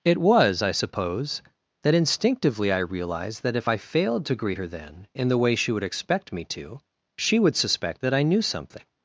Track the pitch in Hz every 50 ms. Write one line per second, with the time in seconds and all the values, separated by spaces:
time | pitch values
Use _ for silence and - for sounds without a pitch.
0 | _ 175 170 - 165 190 233 220 135 104 92 85 104 98 90 - - 101 - 107
1 | 92 87 87 107 139 147 - - _ _ _ _ _ _ _ _ - 147 156 170
2 | 165 - - - - 233 269 - - 151 113 107 104 98 95 95 92 87 92 90
3 | 87 87 85 85 90 107 110 - - 127 117 120 - 120 113 104 - - - 156
4 | 185 220 233 220 147 - 135 107 113 101 92 82 92 85 87 80 78 76 76 85
5 | 98 _ _ 127 127 127 127 120 123 120 117 - - - 113 104 98 90 - -
6 | - - 90 - _ - - 87 82 _ - - 73 76 113 139 _ _ _ _
7 | _ _ _ - - - 220 233 220 165 - - - 101 - - - 85 80 _
8 | - 127 131 135 147 156 180 226 214 - - 85 - - - - - _ _ _